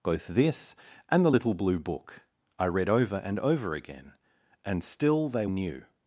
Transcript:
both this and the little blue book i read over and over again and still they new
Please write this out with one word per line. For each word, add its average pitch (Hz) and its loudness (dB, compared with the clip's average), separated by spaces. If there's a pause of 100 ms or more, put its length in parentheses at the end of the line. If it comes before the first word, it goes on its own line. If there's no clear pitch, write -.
both 82 -2
this 123 0 (340)
and 180 4
the 165 6
little 117 4
blue 92 0
book - -8 (340)
i 92 0
read 90 0
over 107 2
and 98 -4
over 123 -2
again 69 -12 (500)
and 92 -2
still 151 0
they 117 -2
new 92 -4 (240)